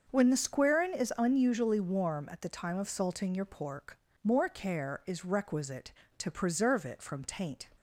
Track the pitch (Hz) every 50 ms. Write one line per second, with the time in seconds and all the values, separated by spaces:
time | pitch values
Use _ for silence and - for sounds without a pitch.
0 | _ - - 269 254 247 269 262 - - - - 277 285 302 320 349 370 370 -
1 | 254 220 - - 233 247 269 269 254 247 233 220 240 226 214 214 190 175 190 190
2 | 185 165 156 147 147 - 175 - - 170 - - - 175 175 190 202 202 - -
3 | 190 180 175 - 202 185 185 190 196 - - - 147 143 139 139 _ - - _
4 | _ _ _ _ - 208 233 269 349 370 - - - 196 175 156 139 135 139 -
5 | _ - 180 160 - 180 190 208 196 - 160 151 147 135 131 127 - - _ -
6 | - _ _ _ - 185 - - - 180 165 160 220 247 269 208 147 123 - -
7 | - - 147 139 139 - - - 190 165 - _ - _ _ _